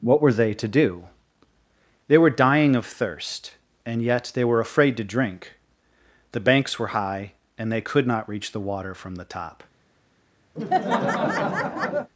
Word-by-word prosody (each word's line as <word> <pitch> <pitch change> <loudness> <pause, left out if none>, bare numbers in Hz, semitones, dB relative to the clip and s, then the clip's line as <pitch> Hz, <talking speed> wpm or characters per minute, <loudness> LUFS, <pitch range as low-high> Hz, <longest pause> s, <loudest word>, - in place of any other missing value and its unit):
What 130 +5 +4
were 145 -4 +6
they 110 -1 +1
to 115 +1 -5
do? 105 - +1 1.0
They 150 +2 +8
were 165 -1 +7
dying 140 +2 +5
of 120 -5 -1
thirst, - - -7 0.3
and 115 0 -4
yet 120 +1 -1
they 125 - 0
were 120 -1 +3
afraid 135 +3 +2
to 115 - -5
drink; 105 -3 -4 0.8
the - - -5
banks 130 +1 +3
were 115 -2 -4
high, 100 -2 -5 0.3
and 110 0 -5
they 115 -1 -2
could 145 +4 +1
not 110 -3 -2
reach 105 -1 -8
the 110 - -7
water 100 -1 -7
from 90 0 -14
the 90 - -13
top. - - -12
115 Hz, 155 wpm, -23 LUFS, 105-130 Hz, 1.0 s, They